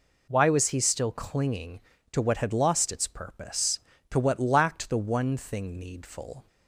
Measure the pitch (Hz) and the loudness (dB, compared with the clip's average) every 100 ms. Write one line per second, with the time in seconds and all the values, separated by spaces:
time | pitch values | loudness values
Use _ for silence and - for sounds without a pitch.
0 | _ _ _ 127 156 151 - 135 - - | _ _ _ 4 6 6 2 2 0 0
1 | 120 - - 139 139 98 85 87 _ _ | -2 -4 -6 -2 -2 -2 -8 -14 _ _
2 | _ - 117 113 113 110 151 170 - - | _ 0 0 0 0 2 2 2 -2 -2
3 | - - - - - - - - _ _ | -6 -6 -16 -14 -8 -2 -2 -2 _ _
4 | _ 139 131 123 123 139 160 - - 120 | _ 0 2 0 4 4 4 -2 -4 -2
5 | 104 120 127 135 - 104 92 87 92 90 | 0 0 0 -2 -4 -6 -6 -8 -10 -14
6 | - - 69 135 _ _ | -14 -12 -12 -14 _ _